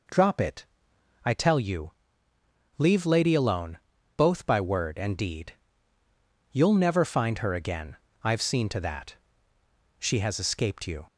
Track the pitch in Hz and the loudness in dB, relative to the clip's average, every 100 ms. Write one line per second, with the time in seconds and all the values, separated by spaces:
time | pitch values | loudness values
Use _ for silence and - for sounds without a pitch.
0 | _ - 196 - 90 - - _ _ _ | _ 2 2 2 -4 -4 -20 _ _ _
1 | _ _ 123 117 170 151 98 87 78 _ | _ _ -4 2 2 2 0 -6 -8 _
2 | _ _ _ _ _ _ _ - 156 202 | _ _ _ _ _ _ _ 0 2 2
3 | 170 165 165 156 123 90 82 82 _ _ | 4 4 4 4 2 0 -4 -12 _ _
4 | _ - 160 180 - 110 92 95 80 76 | _ 2 2 2 0 0 2 -2 -2 -4
5 | 101 92 95 80 - _ _ _ _ _ | -6 -4 -6 -6 -14 _ _ _ _ _
6 | _ _ _ _ _ 127 175 208 175 175 | _ _ _ _ _ 2 4 4 4 2
7 | 151 135 113 101 104 90 82 85 76 - | 2 0 0 -2 -2 -4 -4 -6 -8 -16
8 | _ _ 110 113 - 131 107 98 85 71 | _ _ -4 -2 -2 -2 -2 -4 -6 -8
9 | - - _ _ _ _ _ _ _ _ | -14 -20 _ _ _ _ _ _ _ _
10 | - 113 107 95 90 - 113 - - 76 | -4 -2 -2 -4 -6 -2 -2 -2 -8 -10
11 | 76 | -10